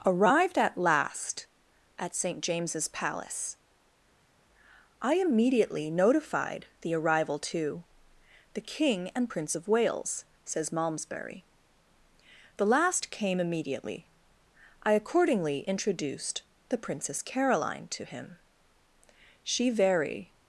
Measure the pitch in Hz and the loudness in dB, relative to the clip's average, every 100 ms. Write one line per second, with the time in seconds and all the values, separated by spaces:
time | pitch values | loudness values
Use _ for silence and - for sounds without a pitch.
0 | 196 180 214 294 359 302 226 - 180 151 | 2 6 6 6 4 2 0 2 4 4
1 | - - - - - _ _ _ _ - | 2 -6 -10 -10 -14 _ _ _ _ -10
2 | 180 - 185 156 165 170 170 160 - - | -6 -4 -4 -4 -2 -2 -2 -4 -6 -4
3 | 156 - - - - - _ _ _ _ | -4 -4 -8 -8 -8 -10 _ _ _ _
4 | _ _ _ _ _ _ - - _ _ | _ _ _ _ _ _ -20 -20 _ _
5 | 240 349 370 220 247 254 190 151 156 165 | 0 2 4 4 4 4 2 -2 -2 4
6 | 196 302 - 156 - - - _ 170 165 | 4 4 0 -4 -4 -8 -14 _ -4 -2
7 | 160 160 156 147 - 170 151 160 - _ | 2 2 0 -4 -4 -2 -2 -4 -12 _
8 | _ _ _ - _ - - - 302 190 | _ _ _ -20 _ -12 -10 0 0 2
9 | 180 254 240 175 151 165 185 226 208 - | -4 -4 -2 -2 -4 -6 0 2 2 0
10 | - - - _ - - 156 165 165 156 | -6 -10 -12 _ -8 -6 -2 -2 -2 -4
11 | - - - 185 _ _ _ _ _ _ | -8 -10 -10 -14 _ _ _ _ _ _
12 | _ _ _ - - - 202 262 359 359 | _ _ _ -20 -20 0 4 4 4 0
13 | - - 202 180 175 165 147 127 - - | -6 -4 -2 0 0 -2 -4 -6 -8 -10
14 | _ _ _ _ _ _ - _ 214 214 | _ _ _ _ _ _ -20 _ 2 2
15 | 214 349 349 220 156 143 - 190 - 170 | 4 2 4 2 0 -2 -2 -2 -2 -2
16 | 147 127 - - _ _ _ 240 - 139 | -4 -6 -8 -10 _ _ _ -6 -4 -6
17 | - 147 - 254 269 190 123 71 - - | -6 -8 -6 0 2 2 0 -6 -10 -12
18 | - 123 127 175 _ _ _ _ _ _ | -10 -12 -14 -20 _ _ _ _ _ _
19 | _ _ - _ - - 247 214 190 180 | _ _ -20 _ -6 0 2 4 4 4
20 | 143 - 190 _ | 0 -4 -12 _